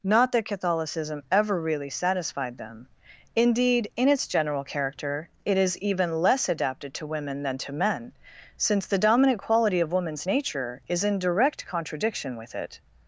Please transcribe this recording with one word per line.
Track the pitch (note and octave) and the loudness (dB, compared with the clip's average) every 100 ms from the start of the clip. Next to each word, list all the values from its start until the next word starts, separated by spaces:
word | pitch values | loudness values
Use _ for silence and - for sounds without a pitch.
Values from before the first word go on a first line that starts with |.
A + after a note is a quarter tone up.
Not | F#3+ A3 B3+ | 4 4 6
that | A#3+ | 2
Catholicism | G#3+ G3 F3+ E3 D#3+ E3 D#3 D3+ - | 0 -2 0 0 -2 -4 -4 -6 2
ever | G3 G#3+ F#3 | 2 4 0
really | D#3+ D3+ C#3+ | 0 -2 -2
satisfied | - F3+ F#3+ D#3+ - B2+ B2+ | -2 0 0 -2 -4 -6 -6
them; | A2 A2 B2 _ - - _ | -12 -12 -18 _ -20 -20 _
indeed | - A#3+ A#3 B3 A#3+ G#3+ | 2 4 4 2 2 0
in | - C4 | 0 2
its | C#4+ | 2
general | - E3+ D3+ C#3+ | 2 0 0 -2
character | C#3 D3 C#3 - D3 D3 E3 _ | -4 -4 -4 -4 -4 -4 -8 _
it | - F#3+ | 0 2
is | F#3 - | 2 0
even | G3+ F#3 F3 D#3+ | -2 0 0 2
less | F3+ C4+ - | 2 2 0
adapted | D3+ C#3 C3 C#3+ | 0 -2 -4 -10
to | - | -8
women | D3+ D3+ D3 C#3 | -6 -4 -4 -4
than | C#3+ C3 | -4 -4
to | - | -6
men, | C#3+ G3+ C#3+ A#2 - - - - - | -2 0 0 -8 -16 -20 -20 -20 -6
since | - G#3 - | 0 0 0
the | F#3+ | 2
dominant | G#3+ A#3+ C4+ A3+ | 4 6 4 2
quality | - A3+ A3 F3+ | 2 2 4 2
of | D#3 | 2
woman's | F#3 E3+ D3+ | 0 -2 -4
nature | F#3 B3 - C#3+ B2 B2 - | -2 -2 -2 -4 -4 -8 -4
is | F3 | -2
in | G3+ G3+ | 0 0
direct | F3+ F3 C#4 - - | 0 2 2 0 -6
contradiction | E3+ D#3+ D3+ G#3+ - C#3 A#2 | -6 -6 -4 -4 -4 -6 -8
with | A2+ | -8
it. | G2+ F2 - _ _ | -8 -8 -10 _ _